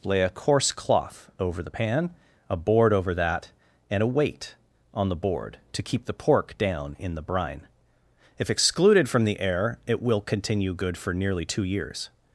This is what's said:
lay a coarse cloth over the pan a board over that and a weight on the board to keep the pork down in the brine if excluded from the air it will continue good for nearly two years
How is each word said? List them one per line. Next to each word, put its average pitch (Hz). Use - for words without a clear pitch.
lay 98
a 92
coarse -
cloth -
over 90
the -
pan 135
a 98
board 107
over 95
that 85
and 101
a 113
weight 131
on 98
the 87
board 76
to -
keep -
the -
pork -
down 73
in 90
the 78
brine 76
if 110
excluded 185
from 117
the 104
air 95
it 117
will 110
continue 98
good 90
for -
nearly 92
two 98
years 92